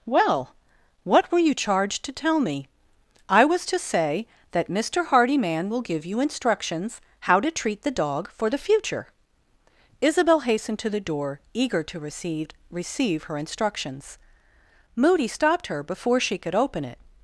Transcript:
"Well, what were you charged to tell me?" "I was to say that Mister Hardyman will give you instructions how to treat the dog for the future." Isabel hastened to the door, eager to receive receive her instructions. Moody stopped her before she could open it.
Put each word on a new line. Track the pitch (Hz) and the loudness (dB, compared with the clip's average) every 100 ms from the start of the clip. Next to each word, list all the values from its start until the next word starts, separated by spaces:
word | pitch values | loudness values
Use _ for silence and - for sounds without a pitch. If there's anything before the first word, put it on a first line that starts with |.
| - | 2
"Well, | 277 415 151 127 _ _ _ _ _ | 2 4 2 -2 _ _ _ _ _
what | 175 277 - | 4 4 4
were | 349 | 2
you | 320 | 2
charged | 254 - 190 202 - | 2 0 0 0 -4
to | - | -10
tell | 254 320 320 | -4 0 2
me?" | 208 139 135 _ _ _ _ _ - | 0 -2 -8 _ _ _ _ _ 2
"I | 196 | 6
was | 294 349 - | 6 4 -2
to | 370 | -6
say | - 190 156 165 233 _ _ | -2 0 0 -2 -6 _ _
that | 175 - | -2 -2
Mister | 190 226 359 | -4 -2 -4
Hardyman | 339 262 247 285 180 160 190 | 2 4 4 2 0 -2 -2
will | 240 | -4
give | 233 160 165 | -4 -6 -4
you | 214 | -2
instructions | 294 - 240 202 - 165 208 - _ _ | -2 0 0 0 -2 -6 -6 -10 _ _
how | - 185 | 2 4
to | 277 | 4
treat | 320 226 208 | -2 -4 -4
the | 294 | -4
dog | 254 151 143 202 | -2 -2 -2 -6
for | - 220 | -4 -2
the | 269 | -2
future." | - 427 - 127 - _ _ _ _ _ _ _ _ _ | 2 2 2 -8 -10 _ _ _ _ _ _ _ _ _
Isabel | 285 320 339 320 | 2 4 4 4
hastened | 247 220 - 220 | 4 -2 -2 -4
to | 220 | -4
the | 208 | -4
door, | 190 147 143 143 _ | -4 -4 -4 -8 _
eager | 214 254 175 | -4 0 -2
to | 156 170 | -4 -10
receive | 151 - 175 156 156 - _ | -12 -10 -6 -6 -8 -12 _
receive | 175 175 - 247 156 | -10 -8 -2 0 0
her | - 147 | -4 -8
instructions. | 156 - 214 - 143 135 - - _ _ _ _ _ _ _ - | -8 -2 -4 -2 -10 -12 -16 -20 _ _ _ _ _ _ _ 2
Moody | 294 370 226 | 4 4 0
stopped | - 311 349 - | 0 2 2 -2
her | 151 | -8
before | 147 185 240 247 | -6 -4 0 2
she | - 190 | 0 -4
could | 170 185 | -2 0
open | 269 180 135 | 0 -4 -8
it. | - - _ | -12 -20 _